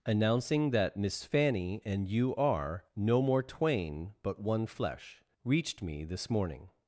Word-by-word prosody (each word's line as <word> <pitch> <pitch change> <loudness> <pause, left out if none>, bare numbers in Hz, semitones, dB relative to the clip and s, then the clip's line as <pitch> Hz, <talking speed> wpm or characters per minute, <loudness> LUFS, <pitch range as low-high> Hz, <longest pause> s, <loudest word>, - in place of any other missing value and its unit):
announcing 120 +7 +3
that 100 -5 +2
Miss 100 -1 -2
Fanny 110 - +1
and 100 -2 -2
you 120 +6 +1
are 95 - 0
"no 115 +4 +4
more 130 0 +3
twain, 95 - -2
but 100 +1 -4
one 110 +1 0
flesh," - - -7 0.2
reached 145 +3 +1
me 80 -5 -7
this 90 +3 -6
morning. 95 - -2
110 Hz, 150 wpm, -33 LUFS, 95-130 Hz, 0.2 s, no